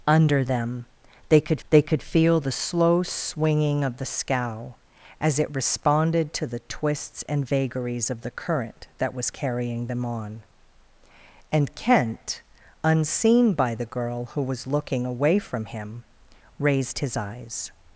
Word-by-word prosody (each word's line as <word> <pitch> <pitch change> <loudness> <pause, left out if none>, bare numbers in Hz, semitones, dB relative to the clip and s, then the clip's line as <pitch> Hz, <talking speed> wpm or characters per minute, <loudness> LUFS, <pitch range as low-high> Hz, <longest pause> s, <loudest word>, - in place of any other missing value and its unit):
Under 150 -3 +6
them 120 -1 -3 0.4
they 155 -1 +8
could 155 0 -2
they 155 -2 +9
could 155 -1 -1
feel 165 0 +4
the 135 -3 -3
slow 170 +4 +3
swinging 150 -4 0
of 130 -3 -3
the 135 - -7
scow 120 -2 -3 0.4
as 155 -2 +2
it 150 -1 0
responded 155 +4 +2
to - - -2
the 120 0 -7
twists 150 -1 -3
and 145 -2 -1
vagaries 125 -3 -1
of 120 -2 -6
the 120 - -6
current 125 -3 -5
that 130 -1 -2
was 125 -1 -1
carrying 120 -3 -4
them 125 0 -4
on. 110 -2 -7 1.1
And 150 -2 +2
Kent, 210 - +1 0.4
unseen 210 +9 +4
by 130 -8 +1
the 120 +1 -5
girl 120 0 -5
who 145 - -1
was 130 -2 -5
looking 135 -3 -1
away 145 +9 +2
from 125 - -5
him, 110 +2 -10 0.6
raised 135 -3 +1
his 135 -5 -3
eyes. 115 +2 -6
135 Hz, 145 wpm, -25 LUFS, 120-155 Hz, 1.1 s, they